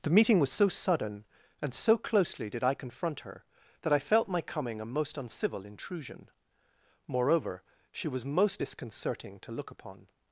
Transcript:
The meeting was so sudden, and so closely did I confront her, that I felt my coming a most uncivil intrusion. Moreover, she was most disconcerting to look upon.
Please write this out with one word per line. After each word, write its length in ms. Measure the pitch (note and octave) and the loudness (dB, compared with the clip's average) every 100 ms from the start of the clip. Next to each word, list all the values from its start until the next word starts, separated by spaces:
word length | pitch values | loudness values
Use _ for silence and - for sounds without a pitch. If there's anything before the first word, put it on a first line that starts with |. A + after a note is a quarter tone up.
The 60 | D3+ | 6
meeting 300 | F3+ A3+ G3 | 6 8 6
was 120 | C#3+ | 4
so 160 | - G3+ | 2 2
sudden, 580 | - - E3+ G#2+ G#2 - _ _ _ | 2 0 0 -2 -8 -14 _ _ _
and 120 | D3 | -8
so 240 | - - A#3 | -2 2 2
closely 520 | - G#3+ F3 - G#2+ | 4 2 2 -2 -6
did 140 | A#2 | 0
I 100 | B2+ | 0
confront 460 | C#3 B2+ - E3+ - | 0 -8 -4 -4 -4
her, 220 | G#2 - _ _ _ _ | -12 -16 _ _ _ _
that 100 | - | 2
I 60 | E3+ | 2
felt 280 | - A3 - | 6 4 4
my 140 | F3+ | -2
coming 400 | - D#3+ B2 G#2+ | -2 -4 -4 -4
a 40 | |
most 320 | A2 C#3 D3 - | -4 -2 -4 -6
uncivil 480 | B2 - G3 G#2 | -8 -4 -2 -4
intrusion. 640 | G2+ G#2 - F3 C3 - - _ _ _ _ _ _ _ - | -8 -12 -10 -8 -8 -14 -16 _ _ _ _ _ _ _ -4
Moreover, 540 | B2+ B2+ E3 G#2 F2+ _ _ _ | 2 4 4 2 -8 _ _ _
she 160 | - D#3+ | -6 -4
was 180 | B2+ | -4
most 360 | B2+ D#3 G3+ - | -2 2 2 0
disconcerting 840 | C3+ - A#2 - D3 A#2 G#2+ G2 | -6 -6 -8 -4 -4 -4 -8 -14
to 120 | - | -10
look 180 | A#2 - | -8 -8
upon. 360 | - G#2+ G2 G2 _ _ | -12 -14 -16 -20 _ _